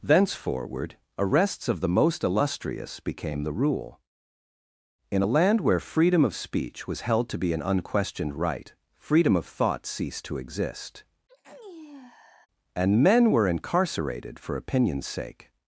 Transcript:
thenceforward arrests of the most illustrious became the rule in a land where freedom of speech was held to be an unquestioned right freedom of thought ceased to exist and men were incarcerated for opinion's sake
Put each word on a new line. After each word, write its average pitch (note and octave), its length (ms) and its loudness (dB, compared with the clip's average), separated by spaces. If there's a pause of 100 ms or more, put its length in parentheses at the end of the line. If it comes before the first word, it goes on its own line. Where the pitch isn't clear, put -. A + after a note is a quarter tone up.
thenceforward D#2+ 920 0 (220)
arrests B2+ 500 0
of F#2+ 100 0
the E2+ 100 0
most A#2+ 340 2
illustrious F#2 760 -2
became D2 440 -4
the D2+ 100 -2
rule E2 460 -4 (1120)
in G2 100 2
a G2 60 4
land F3+ 340 2
where G2+ 200 4
freedom E3 440 2
of G2+ 100 2
speech - 540 -6
was E2 140 -6
held A#2+ 280 0
to F#2 80 -4
be E2+ 140 0
an D#2+ 100 -2
unquestioned F2+ 720 -2
right D#2 380 -4 (220)
freedom D3+ 400 2
of E2 100 0
thought F#2+ 400 -2
ceased - 380 -6
to C#2+ 120 -6
exist C2 680 -8 (1700)
and G2+ 300 2
men A3+ 300 6
were G#2+ 160 4
incarcerated D#2+ 920 -2
for - 160 -6
opinion's D2+ 520 0
sake - 440 -10 (160)